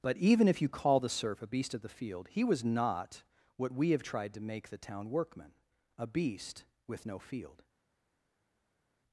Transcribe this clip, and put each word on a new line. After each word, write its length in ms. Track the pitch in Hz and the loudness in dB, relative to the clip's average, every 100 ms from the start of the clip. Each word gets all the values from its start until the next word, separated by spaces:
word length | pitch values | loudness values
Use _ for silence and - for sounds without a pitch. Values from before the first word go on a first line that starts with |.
But 160 | 127 120 | -2 2
even 300 | 185 233 208 | 6 8 8
if 140 | - | 6
you 80 | 143 | 0
call 300 | - 143 135 | 2 4 4
the 100 | 123 | 4
serf 320 | - 113 101 | -2 -4 -4
a 60 | 107 | -4
beast 260 | 127 131 | -4 -4
of 80 | 120 | -6
the 80 | 110 | -10
field, 400 | - 110 90 92 | -10 -8 -8 -6
he 140 | 202 | -2
was 200 | 247 147 | 2 2
not 600 | 117 117 120 87 - - _ _ _ | 2 2 2 0 -6 -14 _ _ _
what 160 | - 127 | -6 -4
we 200 | 127 170 | 0 2
have 120 | 147 | 2
tried 300 | - 117 104 | 0 -6 -6
to 80 | 104 | -6
make 280 | 107 110 - | -8 -8 -10
the 80 | 104 | -14
town 320 | - 101 107 | -10 -10 -4
workman 440 | 147 160 92 76 _ _ _ _ - | -4 -4 -10 -20 _ _ _ _ -10
a 100 | 117 | -4
beast 580 | 156 160 95 - - - _ - | -2 -2 -4 -12 -16 -20 _ -12
with 180 | 110 | -10
no 140 | 113 95 | -8 -10
field. 440 | - 131 76 76 _ _ _ _ _ _ _ _ _ _ _ _ _ _ _ | -10 -10 -10 -18 _ _ _ _ _ _ _ _ _ _ _ _ _ _ _